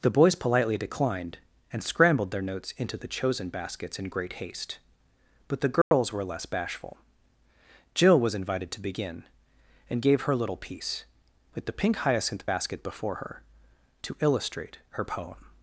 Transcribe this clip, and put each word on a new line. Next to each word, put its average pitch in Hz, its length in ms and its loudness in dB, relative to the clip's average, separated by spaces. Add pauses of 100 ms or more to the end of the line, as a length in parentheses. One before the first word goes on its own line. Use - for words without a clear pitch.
The 123 100 4
boys 156 220 8
politely 120 460 2
declined, 95 580 -2 (340)
and 120 120 -4
scrambled 139 480 4
their 98 100 -4
notes 95 360 -6
into 113 200 -6
the - 100 -10
chosen 120 420 -2
baskets 87 500 -8
in 95 100 -6
great 90 320 -6
haste; - 380 -10 (680)
but 139 140 -4
the 143 80 2
girls 131 420 4
were 101 140 -4
less 85 220 -8
bashful. - 500 -6 (960)
Jill 175 260 8
was 117 140 2
invited 95 380 -4
to 104 100 -10
begin, 95 440 -6 (680)
and 120 100 0
gave 139 220 4
her 143 120 2
little 104 220 -2
piece, - 480 -10 (480)
with - 140 -6
the - 60 -6
pink 214 240 2
hyacinth 117 500 0
basket 92 360 -4
before 95 340 -6
her, - 280 -10 (600)
to - 180 -8
illustrate - 580 0 (120)
her 104 120 -4
poem. - 440 -8 (160)